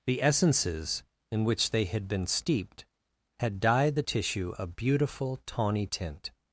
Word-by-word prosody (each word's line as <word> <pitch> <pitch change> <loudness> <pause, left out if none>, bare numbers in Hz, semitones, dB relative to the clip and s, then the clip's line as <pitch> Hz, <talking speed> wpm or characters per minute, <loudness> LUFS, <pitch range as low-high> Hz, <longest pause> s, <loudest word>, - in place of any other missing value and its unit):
The 125 0 0
essences 125 - +3 0.3
in 110 0 0
which 115 0 +3
they 110 -1 +1
had 100 +2 -4
been 95 -2 -2
steeped - - -1 0.5
had 110 -5 -2
dyed 130 +8 +4
the 150 - +1
tissue 100 -8 -2
a 95 - -5
beautiful 130 +6 -1
tawny 105 -2 -1
tint. 85 -6 -6
110 Hz, 145 wpm, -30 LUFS, 95-130 Hz, 0.5 s, dyed